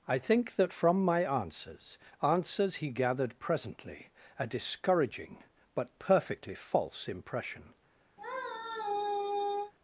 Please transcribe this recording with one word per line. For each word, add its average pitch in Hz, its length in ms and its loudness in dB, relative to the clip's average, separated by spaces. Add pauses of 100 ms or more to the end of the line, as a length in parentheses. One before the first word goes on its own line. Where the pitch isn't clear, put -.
I 127 100 4
think 233 380 2
that 180 180 4
from 180 320 4
my 175 180 4
answers 101 760 -4 (240)
answers 175 520 2
he 156 140 -4
gathered 127 480 0
presently - 720 -4 (300)
a 127 80 -2
discouraging - 960 0 (320)
but - 240 -6
perfectly - 560 2
false - 520 -2
impression. - 680 -8 (2000)